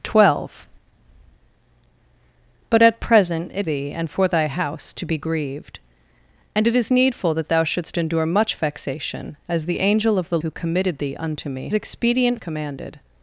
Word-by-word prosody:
Twelve 215 -2 +3 2.0
But 225 -1 +5
at 230 0 +7
present 180 -7 +3
it 200 -1 -3
thee, 145 -6 -3
and 165 -1 -5
for 190 +3 +1
thy 165 -3 +2
house, 155 0 -4
to - - -5
be 160 - -2
grieved; 150 -2 -5 0.7
and 215 +2 +3
it 235 - +2
is 240 -3 +3
needful 255 -10 +3
that 160 -1 -4
thou 165 0 +3
shouldst 170 +2 -2
endure 165 -1 0
much 210 +7 +2
vexation, 150 -1 -5
as 170 -2 -1
the 175 +2 -3
angel 210 +1 +3
of 175 - -7
the 170 - 0
Who 160 0 -4
committed 175 -2 -2
thee 140 -1 -4
unto 155 -3 -5
me, 130 0 -7
expedient 240 +2 +1
commanded. 155 -8 -8
165 Hz, 160 wpm, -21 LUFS, 155-210 Hz, 2.0 s, at